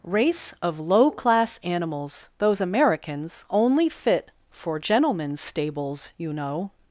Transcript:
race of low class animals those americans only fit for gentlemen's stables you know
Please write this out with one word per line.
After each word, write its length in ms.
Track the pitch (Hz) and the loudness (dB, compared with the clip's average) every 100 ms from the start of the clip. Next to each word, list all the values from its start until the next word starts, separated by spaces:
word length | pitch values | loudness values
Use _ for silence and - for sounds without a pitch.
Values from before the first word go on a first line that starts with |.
race 500 | - 208 285 339 - - | -2 2 2 0 -10 -4
of 180 | 175 156 | -4 -4
low 320 | 156 202 285 | 2 6 6
class 480 | - 247 226 - - | 4 2 2 2 -4
animals 680 | 190 175 165 147 143 - - _ | -4 -2 -2 -6 -8 -12 -18 _
those 200 | 208 202 | 2 2
americans 880 | 185 214 285 160 - 143 160 - - | 0 2 2 2 -4 -8 -8 -12 -2
only 380 | 202 240 277 330 | 2 4 4 2
fit 440 | - 247 175 - _ _ | 0 0 0 -2 _ _
for 300 | - 170 156 | -10 -6 -6
gentlemen's 640 | - 214 302 185 147 143 | 0 2 2 0 -4 -6
stables 720 | - - 151 147 139 147 - - | -6 -4 -4 -4 -6 -6 -12 -8
you 140 | 165 | -6
know 400 | 151 143 151 196 _ _ | -4 -4 -6 -6 _ _